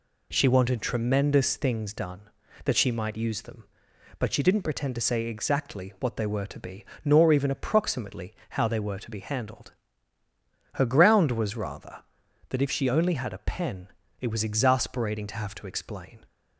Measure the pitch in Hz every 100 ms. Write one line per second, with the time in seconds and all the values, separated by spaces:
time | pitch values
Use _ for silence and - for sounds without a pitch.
0 | _ _ _ - 135 127 123 120 - 120
1 | 117 135 143 143 131 - 135 113 104 -
2 | 92 90 104 _ _ - - 120 131 117
3 | 107 110 113 107 - - - _ _ _
4 | - - 123 - 143 202 180 - 139 120
5 | - 117 117 110 - 143 - 101 95 -
6 | 123 - 107 104 98 113 98 95 - -
7 | 143 147 165 147 135 135 - 214 - -
8 | 101 92 90 _ - - 117 110 104 98
9 | - 107 - 135 107 - - _ _ _
10 | _ _ _ _ _ _ _ - 123 131
11 | 190 220 151 113 107 104 76 71 - -
12 | _ _ _ _ - 123 139 - 127 139
13 | 175 147 123 98 - - 170 95 92 -
14 | _ _ 120 107 107 107 131 131 - 131
15 | 110 107 104 110 101 - 95 - - 101
16 | 87 107 - _ _